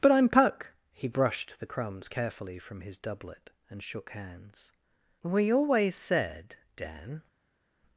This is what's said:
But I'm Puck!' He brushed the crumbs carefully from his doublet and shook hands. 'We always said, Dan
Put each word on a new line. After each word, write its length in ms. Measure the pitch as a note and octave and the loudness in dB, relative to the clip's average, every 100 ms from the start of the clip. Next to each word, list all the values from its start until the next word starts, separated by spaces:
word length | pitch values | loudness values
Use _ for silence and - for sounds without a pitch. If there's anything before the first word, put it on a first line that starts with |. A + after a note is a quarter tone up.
But 100 | C#4 | 8
I'm 180 | C4+ B3 | 8 8
Puck!' 440 | C4 B3+ - - _ _ | 6 4 0 -18 _ _
He 160 | - B2+ | -8 -4
brushed 520 | C3+ B2+ - - - | 2 0 0 -10 -12
the 80 | - | -10
crumbs 420 | - A2 F#2+ - | -6 -6 -8 -8
carefully 500 | - A#2 - G2 F2+ | -4 -6 -6 -12 -12
from 220 | - G2 | -12 -12
his 160 | G2 F#2 | -12 -10
doublet 520 | A2 G2+ F2 - - _ _ | -10 -8 -12 -16 -20 _ _
and 140 | G2+ | -14
shook 280 | - G#2+ - | -10 -12 -12
hands. 600 | G#2+ F#2+ F2 G2+ - - _ _ _ _ _ | -14 -12 -14 -18 -20 -20 _ _ _ _ _
'We 300 | E3+ G3 G#3 | -2 0 4
always 420 | B3 D4 A#3+ G3+ | 2 4 2 2
said, 640 | - - E3+ F#2 D#2 F2 - _ - | -2 0 0 0 -8 -18 -20 _ -12
Dan 440 | D#2+ D#2 F#2+ D#3 _ _ _ _ _ _ _ | -10 -10 -12 -12 _ _ _ _ _ _ _